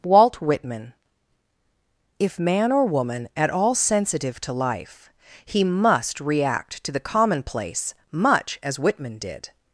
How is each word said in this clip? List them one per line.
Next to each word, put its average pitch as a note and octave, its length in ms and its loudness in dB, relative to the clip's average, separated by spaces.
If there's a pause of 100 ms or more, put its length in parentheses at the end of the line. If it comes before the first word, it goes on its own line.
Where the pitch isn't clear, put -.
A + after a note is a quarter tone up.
Walt G3 380 6
Whitman. B2 520 -2 (1300)
If G3 200 -2
man F#3+ 320 2
or C4+ 140 4
woman B2 500 -2
at D#3 140 0
all G#3+ 260 0
sensitive E3+ 680 -2
to - 120 -8
life, B2 560 -6 (360)
he G3+ 180 0
must F#3 580 2
react C#3+ 640 -2
to D#3 60 -4
the C#3 100 -4
commonplace C#3+ 920 -2 (180)
much G#3 520 0
as C3+ 160 -6
Whitman C3+ 380 -2
did. F#2+ 320 -12 (240)